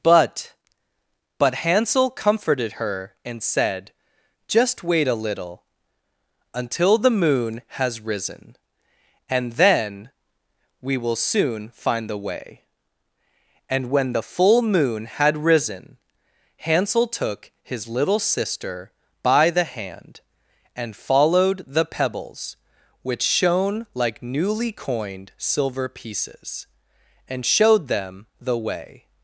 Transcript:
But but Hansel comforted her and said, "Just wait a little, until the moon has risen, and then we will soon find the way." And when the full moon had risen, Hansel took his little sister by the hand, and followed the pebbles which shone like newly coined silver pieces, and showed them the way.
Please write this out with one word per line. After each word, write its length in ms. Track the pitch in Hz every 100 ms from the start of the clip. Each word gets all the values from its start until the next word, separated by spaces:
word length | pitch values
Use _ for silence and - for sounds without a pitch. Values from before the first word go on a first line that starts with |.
But 500 | 165 170 127 - - _ _ _ _ _ _ _ _ _
but 180 | 139
Hansel 560 | - 170 185 226 262 262
comforted 640 | - 208 214 - 135 113
her 420 | - 110 95 95 _
and 160 | 123 117
said, 500 | - - 113 95 98 _ _ _ _ _ -
"Just 360 | 226 247 -
wait 240 | 170 165 135
a 80 |
little, 480 | 113 110 95 90 90 _ _ _ _ _ _ _ _ _
until 440 | 123 123 - 180 214
the 140 | 247
moon 500 | 220 165 135 117 113 _
has 300 | - 127 113
risen, 580 | 110 101 90 87 - - _ _ _ _ _ _ _
and 240 | 127 123
then 580 | 117 190 151 107 101 113 _ _ _ _ _ _ _
we 160 | 131 135
will 180 | 117
soon 540 | 117 - 220 147 110 110
find 400 | _ 135 117 107
the 80 | 104
way." 460 | 98 90 - - _ _ _ _ _ _ _ _ _ _ _
And 200 | 135 123
when 240 | 139 131
the 100 | 117
full 380 | - - 185 233
moon 440 | 226 190 135 110
had 320 | 110 - 147 156
risen, 600 | 156 160 135 92 - - _ _ _ _ _ _
Hansel 500 | 165 160 202 233 233
took 440 | - 120 101 - _
his 240 | - 120 113
little 320 | 117 151 208
sister 720 | - - 110 - 98 90 92 _ _ _
by 260 | 123 135 165
the 140 | 165
hand, 580 | 165 120 95 92 - - _ _ _ _ _
and 200 | - 117
followed 680 | 104 - 135 156 180 190 185 135
the 180 | 143
pebbles 720 | 165 - 131 107 85 - - - _ _ _ _
which 200 | - 196
shone 640 | - - 180 175 196 214 233
like 280 | 123 120 -
newly 500 | 123 135 190 214 233
coined 600 | - - 117 104 95 98 _
silver 500 | - - 139 127 131
pieces, 800 | - 113 104 - - - - - _ _ _ _ _ _
and 160 | 131
showed 440 | 123 - 220 214 135
them 400 | 110 95 95 107 _
the 180 | 123 120
way. 480 | 110 90 - - _ _